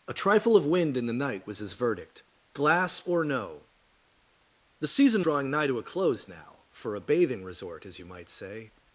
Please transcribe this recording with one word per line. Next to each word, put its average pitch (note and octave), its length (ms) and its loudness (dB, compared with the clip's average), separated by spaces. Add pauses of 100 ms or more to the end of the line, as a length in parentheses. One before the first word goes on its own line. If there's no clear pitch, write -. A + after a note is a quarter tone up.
A B2 60 -10
trifle G#3+ 440 4
of D#3+ 80 6
wind D#3 320 2
in A#2+ 80 -2
the A#2 80 -2
night B2 320 -4
was G#2 140 -8
his G2+ 140 -8
verdict, G#2+ 500 -4 (300)
glass E3+ 520 2
or F3 180 0
no! G#2 380 -4 (1160)
The D3+ 80 0
season A3 380 6
drawing D3 320 0
nigh D3+ 180 0
to B2+ 120 -2
a G#2+ 40 -8
close D#3+ 440 -2
now E2+ 320 -20 (120)
for G#2+ 240 -8
a G2+ 60 -8
bathing C#3 420 0
resort, F2 420 -10
as F#2+ 120 -12
you F2 80 -14
might F2 240 -16
say. G#2+ 420 -12 (240)